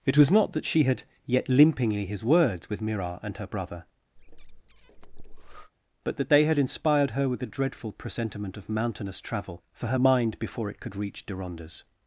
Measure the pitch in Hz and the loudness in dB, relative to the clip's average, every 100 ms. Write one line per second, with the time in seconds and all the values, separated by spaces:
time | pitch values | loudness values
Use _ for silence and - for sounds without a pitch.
0 | - 139 143 208 - 156 - 160 131 123 | 4 6 8 6 4 -2 0 2 2 0
1 | - _ - 123 - 127 156 147 117 104 | -6 _ 0 0 4 6 6 6 0 0
2 | 95 101 110 170 139 90 - 101 110 107 | -2 -4 2 4 4 0 -6 -4 -2 -2
3 | 87 87 107 - 98 101 90 87 - _ | -4 -6 -8 -8 -6 -6 -6 -10 -14 _
4 | _ - - - - - _ - - - | _ -20 -18 -16 -14 -16 _ -20 -20 -20
5 | - - - - - - - _ _ _ | -14 -12 -10 -12 -14 -18 -20 _ _ _
6 | - 143 135 147 151 147 131 - 156 147 | -6 -4 4 4 6 4 2 0 2 2
7 | 139 113 139 123 117 - 135 - 113 - | 2 0 0 -2 -4 -2 -4 -4 -10 -8
8 | 117 - 113 104 101 95 92 107 120 110 | -8 -4 -4 -4 -6 -8 -4 -2 -2 -4
9 | 101 - - 110 101 87 _ - 110 127 | -8 -8 -6 -6 -6 -12 _ -8 -2 4
10 | 131 131 117 - 107 - 104 - - 101 | 4 4 2 -2 -6 -4 -6 -6 -8 -6
11 | 101 - - 95 92 82 80 - - _ | -6 -8 -10 -6 -6 -8 -10 -14 -16 _